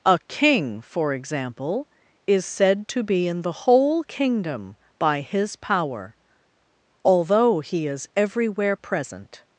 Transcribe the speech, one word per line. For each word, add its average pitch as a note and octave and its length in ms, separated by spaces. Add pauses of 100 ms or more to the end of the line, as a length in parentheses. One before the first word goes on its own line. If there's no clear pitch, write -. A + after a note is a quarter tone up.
A F3+ 220
king, D#3 540
for D3+ 320
example, C3+ 760 (380)
is F#3+ 200
said G3+ 420
to B3 160
be F3+ 240
in F3 160
the F3 80
whole C#4 520
kingdom E3 760 (200)
by D3+ 220
his G3+ 380
power, C3 580 (880)
although F#3+ 560
he D#3 260
is C#3 300
everywhere G#3 600
present. - 680 (140)